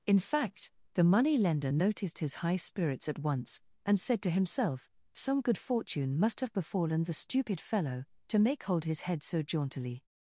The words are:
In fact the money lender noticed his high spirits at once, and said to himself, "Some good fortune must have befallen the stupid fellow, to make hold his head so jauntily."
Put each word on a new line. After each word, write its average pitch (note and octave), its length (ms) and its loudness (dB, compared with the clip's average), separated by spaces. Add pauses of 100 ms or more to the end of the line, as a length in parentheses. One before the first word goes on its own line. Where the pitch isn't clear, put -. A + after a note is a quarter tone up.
In G3+ 140 6
fact - 520 -4 (220)
the F3 120 4
money B3+ 320 4
lender D#3 340 2
noticed F3 480 0
his - 240 -4
high E3+ 140 0
spirits E3 520 -2
at D3 120 -4
once, C#3+ 400 -2 (260)
and G3+ 140 4
said A3+ 240 -2
to F#3 60 2
himself, F3+ 600 0 (220)
"Some C#4 300 -2
good A#3+ 160 0
fortune C#3+ 600 -2
must G#3+ 220 0
have B3+ 140 -4
befallen E3 500 0
the E3 80 -2
stupid - 480 -2
fellow, C3+ 460 -2 (220)
to A3 100 2
make A#3 240 4
hold E3+ 220 0
his D#3+ 160 -2
head E3+ 240 -4
so E3 180 -2
jauntily." C3+ 640 -4 (200)